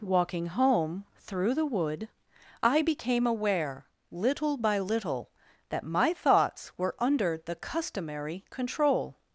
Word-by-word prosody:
Walking 180 -3 +1
home 195 -4 +2
through 195 +4 -1
the 315 +3 +1
wood, 190 - -2 0.5
I 260 +7 +6
became 250 -6 +1
aware, 185 - 0 0.2
little 280 - 0
by 215 -4 +2
little, 190 - -2 0.4
that - - -3
my 170 - +2
thoughts - - +3
were 185 +1 -1
under 235 - +2
the 165 +2 -7
customary 170 - -5
control. 270 +3 0
200 Hz, 120 wpm, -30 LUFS, 170-255 Hz, 0.5 s, I